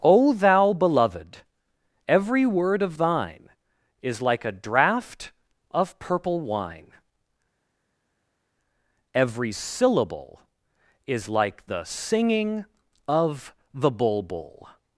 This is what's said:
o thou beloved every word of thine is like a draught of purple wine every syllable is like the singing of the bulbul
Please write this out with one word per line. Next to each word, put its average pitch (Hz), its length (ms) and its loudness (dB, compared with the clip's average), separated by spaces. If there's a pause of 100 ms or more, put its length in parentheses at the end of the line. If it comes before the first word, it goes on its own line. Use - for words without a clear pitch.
o 240 300 6
thou 196 400 4
beloved 120 640 2 (680)
every 220 400 2
word 190 360 0
of 165 160 -6
thine 143 500 -2 (520)
is 123 220 -6
like 120 220 0
a 110 80 -4
draught 135 800 -2 (400)
of - 260 -4
purple 175 400 -4
wine 101 540 -6 (2250)
every 120 360 0
syllable 101 920 -2 (640)
is 120 200 -4
like 107 380 -2
the 87 200 -6
singing 220 840 -4 (420)
of 151 460 -2 (180)
the 139 180 0
bulbul 101 760 -4 (300)